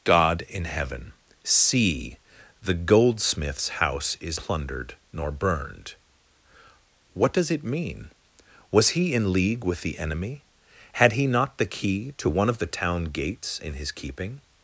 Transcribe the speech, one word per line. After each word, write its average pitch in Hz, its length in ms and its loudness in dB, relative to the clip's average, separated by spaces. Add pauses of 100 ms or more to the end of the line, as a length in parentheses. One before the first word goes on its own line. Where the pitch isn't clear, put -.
God 85 460 4
in 90 160 -6
Heaven, 71 480 -6 (300)
see! 73 720 2 (420)
The 92 140 -2
goldsmith's 95 960 2
house - 500 -2
is 82 200 -6
plundered 67 580 -6 (180)
nor 76 200 -6
burned. 73 640 -4 (1160)
What 110 200 2
does 175 160 0
it 151 140 -2
mean? 120 480 -6 (580)
Was 107 200 6
he 135 240 0
in 104 180 2
league 98 320 2
with 90 180 -2
the - 160 -6
enemy? 90 460 -6 (500)
Had 120 200 6
he 139 120 0
not 127 320 0
the 113 80 0
key 104 520 -4
to - 120 0
one 95 180 2
of 117 120 0
the 82 80 -2
town 87 380 -2
gates 76 520 -6
in 76 180 -8
his 71 160 -8
keeping? 107 520 -10 (220)